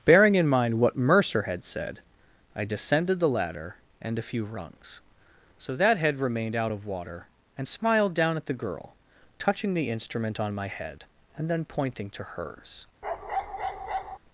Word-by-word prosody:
Bearing 205 +2 +10
in 175 -4 +5
mind 120 -4 +3
what 120 +2 +4
Mercer 130 - +5
had 90 -1 -5
said, - - -4 0.5
I 105 - -3
descended 150 - +2
the 165 -2 +4
ladder 120 -4 -3 0.3
and 115 0 -4
a 115 - -3
few 115 -2 -4
rungs, 110 +2 -12 0.6
so 130 - -6
that 215 - +5
head 150 -3 +1
remained 115 -4 -2
out 115 -1 0
of 105 -1 -7
water, 90 -3 -8 0.3
and 135 -1 -3
smiled 215 +3 +3
down 165 -1 +2
at 155 - -7
the 145 - -2
girl, 125 - -8 0.5
touching 200 0 0
the 155 -8 0
instrument 115 -1 -3
on 105 -1 -2
my 100 -1 -5
head, - - -9 0.3
and 155 +1 -4
then 165 -1 -1
pointing 125 -9 -4
to - - -9
hers. - - -9
130 Hz, 165 wpm, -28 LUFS, 110-165 Hz, 0.6 s, Bearing